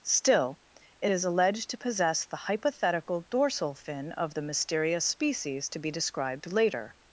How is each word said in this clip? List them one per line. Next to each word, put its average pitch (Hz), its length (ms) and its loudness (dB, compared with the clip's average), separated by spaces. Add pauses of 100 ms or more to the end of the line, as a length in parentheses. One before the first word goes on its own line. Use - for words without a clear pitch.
Still 175 540 4 (440)
it 196 100 2
is 185 160 2
alleged 185 460 2
to 240 60 -8
possess 185 480 0
the - 120 -8
hypothetical 175 880 -2
dorsal 247 520 0
fin 147 380 -8
of 156 220 -4
the 156 60 -2
mysterious 160 640 0
species 147 680 -2
to - 80 -8
be 151 120 -4
described 147 640 -6
later. 185 420 0 (180)